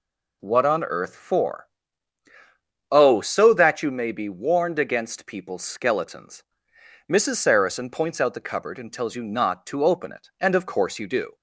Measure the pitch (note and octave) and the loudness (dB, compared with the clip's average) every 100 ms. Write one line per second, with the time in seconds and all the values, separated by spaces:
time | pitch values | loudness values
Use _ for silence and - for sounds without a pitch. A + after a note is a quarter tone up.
0 | _ _ _ _ F#2+ A#2+ C#3+ D#3+ D3 - | _ _ _ _ 0 2 2 0 -2 -4
1 | F#2 - - F3+ F#2+ G1+ _ _ _ _ | -6 -10 -2 -2 0 -6 _ _ _ _
2 | _ _ _ - _ _ _ _ _ C#3+ | _ _ _ -20 _ _ _ _ _ 6
3 | C#3+ A2 - - A3 F3+ D#3+ D3 D3+ B2+ | 6 6 0 4 6 6 4 2 -4 -4
4 | A#2 G#2+ G#2 F2+ B2 F3 F3 D3+ C3 A#2+ | -6 -6 -8 -6 -2 0 0 -2 -2 -2
5 | A2+ - - G2+ F2+ F2+ - - B2+ G#2 | -4 -14 -12 -12 -10 -12 -12 -2 0 0
6 | E2 D2 G1+ - _ _ _ _ - - | -2 -10 -20 -20 _ _ _ _ -20 -20
7 | - F3+ C#4 B3 D3+ A2 F#2 - B2 - | -2 0 0 0 4 4 2 -2 -10 -4
8 | E3 - B2+ A2+ - G2+ - F#2+ - - | -6 -2 -4 -4 -8 -8 -8 -12 -14 -8
9 | A#2 A#2+ A2+ A2+ G#2 F2+ - C#3 D3+ F3 | -6 -6 -6 0 0 -2 -8 0 0 0
10 | D2+ - _ _ F#3+ F#3 F3+ G#2+ F#2 - | -4 -14 _ _ 0 0 -2 -2 -2 -2
11 | G2+ A#2+ C2 _ | -4 -4 -4 _